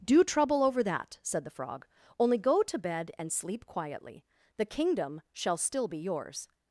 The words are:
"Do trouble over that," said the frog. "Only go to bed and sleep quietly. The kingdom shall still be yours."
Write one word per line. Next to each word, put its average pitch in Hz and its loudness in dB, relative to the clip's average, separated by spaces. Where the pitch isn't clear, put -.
"Do 285 8
trouble 285 4
over 254 2
that," 180 -2
said 151 -4
the 156 -10
frog. 127 -10
"Only 240 4
go 285 2
to 330 -2
bed 165 -4
and 160 -6
sleep 196 -6
quietly. 147 -10
The 214 0
kingdom 208 -2
shall 175 -2
still 254 -2
be 160 -6
yours." 160 -6